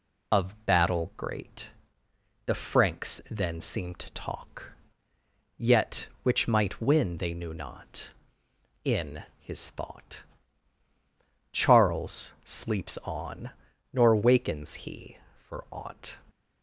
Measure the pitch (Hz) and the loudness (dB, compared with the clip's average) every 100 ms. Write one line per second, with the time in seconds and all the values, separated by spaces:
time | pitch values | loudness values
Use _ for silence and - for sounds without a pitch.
0 | _ _ _ 101 92 - - 90 87 87 | _ _ _ 0 0 -6 2 4 4 0
1 | 82 - - - - - - - _ _ | -4 -8 -8 -8 -12 -14 -14 -16 _ _
2 | _ _ _ _ - 107 - 131 98 80 | _ _ _ _ -4 -4 2 2 2 2
3 | - - - 107 87 82 - - 87 87 | 2 2 0 -4 -4 0 0 0 -4 -8
4 | - - - - - - - - _ _ | -10 -8 -8 -8 -12 -18 -18 -20 _ _
5 | _ _ _ _ _ - 117 117 - - | _ _ _ _ _ -6 2 2 2 -4
6 | - - 127 - - 110 104 - 117 156 | -6 -4 -2 0 0 0 0 -2 0 2
7 | 98 85 87 85 85 78 69 82 - - | 0 -4 -6 -6 -8 -8 -10 -14 -12 -12
8 | - _ _ _ _ _ _ _ 139 104 | -12 _ _ _ _ _ _ _ -4 -2
9 | 76 73 - _ - 82 - - - - | -4 -10 -14 _ -4 0 0 -2 -10 -12
10 | _ - - _ _ _ _ _ _ _ | _ -16 -16 _ _ _ _ _ _ _
11 | _ _ _ _ _ - - 120 95 82 | _ _ _ _ _ -2 6 6 6 0
12 | 82 - - - - - 113 104 - - | -2 -2 -2 -6 0 0 2 -2 -2 -6
13 | - 78 82 - 123 - _ _ _ 131 | -4 -8 -8 -10 -12 -14 _ _ _ 4
14 | 117 110 113 127 - 76 76 - - - | 4 6 6 4 2 -2 0 0 -2 -12
15 | - - - _ _ - - - - - | -16 -20 -20 _ _ -14 -12 -12 -12 -10
16 | - - - _ _ _ | -12 -12 -20 _ _ _